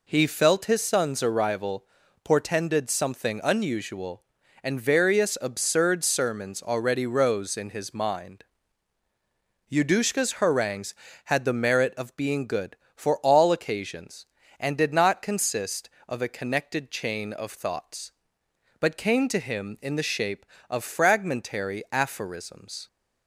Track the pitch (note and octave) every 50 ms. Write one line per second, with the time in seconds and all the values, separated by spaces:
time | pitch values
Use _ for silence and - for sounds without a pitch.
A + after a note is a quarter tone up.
0 | _ _ - D3+ D#3 C#3 - - D3+ D#3 F#3 G3 - - A3+ G#3+ - - - G3
1 | E3+ D3 C#3 - C3 A#2 A2+ A2 G#2+ G#2+ G#2 G2 G2+ G2+ G2 G2 _ _ _ _
2 | _ _ _ _ _ - D#3 D3 - - F3 D#3+ E3 E3 D#3 D3+ C3+ - - -
3 | D3+ C3+ B2+ - - A#2 G#2+ G#2+ - C#3 F#3+ A3+ A3 D3+ A#2+ G#2+ G2 - G#2+ F#2+
4 | F#2 F2+ F2 - _ _ _ _ _ _ _ - - C3+ C3+ C3 A2 C3+ D3 E3
5 | F3+ F#3 G3+ G#3 G#3 G3+ - - A#2+ B2+ A#2+ - - - - D#3+ E3 F3 F3+ F3
6 | E3 - - - C3 A#2+ A2 G#2 G2 F#2+ G2 - - A#2 A#2+ A2+ A2+ B2+ B2+ B2+
7 | B2+ A#2+ A#2+ C3+ C3+ B2 A2 G2+ G2 F#2+ - G#2+ G2+ G#2 G#2 A2 G2 - - G#2+
8 | G#2+ G#2+ G2 F2 F2+ F#2+ F#2+ G2 - _ _ _ _ _ _ _ _ _ _ _
9 | _ _ _ _ _ _ _ _ _ _ _ _ _ _ C3 D3 D3 C#3 F3+ A3
10 | A3+ - - C#4 C4 A3+ - - G#3 F3 C#3+ B2+ A2+ G#2 G2+ G2 G2+ - - _
11 | - - - - _ - D3 C3+ B2 C3 B2 A#2+ A#2 A#2+ B2+ B2+ B2+ B2 - -
12 | B2+ A#2 _ - C#3 C3+ C#3+ C#3+ C3+ A2 B2 G#2 F#2+ F2+ - _ _ _ _ -
13 | - D3 D3 - - C3+ C#3 D3+ E3 F3 F3 E3 - - A2 G2+ G2 - - E2
14 | F2 - - - - _ _ _ _ _ _ _ B2 C#3+ D3 C#3 D#3+ D3 C#3+ E3
15 | E3+ F#3 G3 - - - G#3 G3 - - - A2 G2 - - - - - _ _
16 | _ - B2 A#2+ B2 A#2+ - - C3+ B2 C3 C#3+ - _ - D#3 C#3 _ - -
17 | - A#2 A2 G#2+ G#2 G#2 G#2+ - A2 G#2+ - - - G2 F2 D2 _ _ - -
18 | - - _ _ _ _ _ _ _ _ _ _ _ _ _ _ - D#3+ D#3 -
19 | - G#3 A#3 B3+ C#4 B3+ - F#3+ A#2+ B2 A#2 G2+ G2+ G2+ G#2+ - - C#3 D3 D3+
20 | D3+ - - - A2 G2+ G2+ _ _ _ - - _ _ B2 B2 - - - -
21 | E3 F3+ G#3+ G#3+ G3 F3+ C3+ A#2 - - - G#2+ G2 G2 G2 G#2 - _ - C3
22 | C#3 - - - G#2+ F2+ F2 E2+ - - - D2 - - - - - _ _ _
23 | _ _ _ _ _